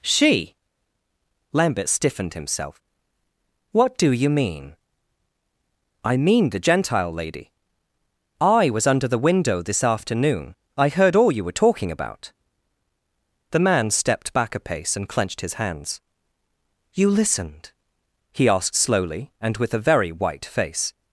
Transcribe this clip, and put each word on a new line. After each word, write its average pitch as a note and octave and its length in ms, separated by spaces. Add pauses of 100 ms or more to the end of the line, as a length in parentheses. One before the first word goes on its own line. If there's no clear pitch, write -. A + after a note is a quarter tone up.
"She?" - 540 (960)
Lambert C#3+ 360
stiffened G2+ 440
himself. D2 480 (880)
"What B3 280
do D3+ 120
you B2+ 200
mean?" D#2+ 440 (1300)
"I B2 140
mean F3+ 320
the G2 100
Gentile A2 540
lady. D#2+ 380 (880)
I F#3+ 320
was A2 160
under C3+ 200
the A#2 140
window D3 400
this F#2+ 220
afternoon. A2+ 720 (200)
I C#3+ 140
heard F#3 260
all A3+ 160
you A2 120
were F2 220
talking D3+ 260
about." C2 400 (1200)
The D#3+ 80
man D#3+ 320
stepped - 420
back A#2+ 220
a G#2+ 60
pace - 340
and G2+ 140
clenched - 320
his F2+ 140
hands. E2+ 460 (920)
"You G3 180
listened?" F#2+ 640 (580)
he B2+ 180
asked F#2+ 280
slowly, F#2+ 640
and A2+ 160
with A#2 180
a A2 100
very A2+ 280
white E2 320
face. - 480 (200)